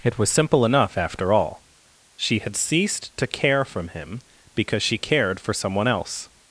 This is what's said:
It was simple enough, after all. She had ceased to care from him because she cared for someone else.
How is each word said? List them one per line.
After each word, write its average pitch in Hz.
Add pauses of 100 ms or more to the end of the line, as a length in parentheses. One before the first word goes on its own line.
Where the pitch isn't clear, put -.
It 123
was 104
simple 151
enough, 117
after 90
all. 92 (520)
She -
had 101
ceased -
to 131
care 139
from 85
him 82 (360)
because 107
she -
cared 104
for -
someone 101
else. - (200)